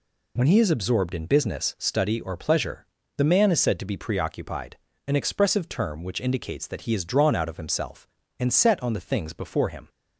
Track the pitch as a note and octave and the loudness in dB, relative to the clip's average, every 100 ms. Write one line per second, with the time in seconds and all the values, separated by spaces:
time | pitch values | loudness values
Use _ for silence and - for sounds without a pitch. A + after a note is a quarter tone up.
0 | _ _ _ A#2+ C3 G#3 G#3 C#3 G2+ A#2 | _ _ _ 0 4 6 4 0 2 0
1 | E2+ E2+ E2 D3 A2 C#2+ - - - - | 0 -4 2 2 2 -4 -6 -6 -4 -2
2 | F#2+ A2+ - F#2 - D#3+ D#2 A#1+ _ _ | 0 -2 -4 -6 0 0 0 -8 _ _
3 | _ - C#3+ F#3 G#3 E3+ - F#2+ G2 G2 | _ 0 2 4 4 4 2 0 -2 -6
4 | - G2 D#2+ - D#2+ D2+ B1 - _ _ | -2 -2 -2 -6 -8 -8 -8 -16 _ _
5 | - C#3+ - - G3+ G#3 E3 - F2+ D2+ | -2 -2 -2 0 2 2 -2 -4 -4 -4
6 | F2+ - B2+ B2+ - D2 - F#2 - G#2+ | -6 -4 -2 -2 -4 -8 -6 -6 -2 -2
7 | F2 C3 D3+ G2+ D#2+ D#2 D#2+ - C#2 - | 0 2 4 2 -2 -4 -6 -4 -6 -10
8 | _ _ _ _ B2+ - A#3 G3+ B2 G#2 | _ _ _ _ -2 2 2 2 -2 -4
9 | - A#2+ D#2 - - D3 G#2+ D2 - _ | -2 -4 -4 -8 -4 0 -2 -4 -16 _
10 | _ | _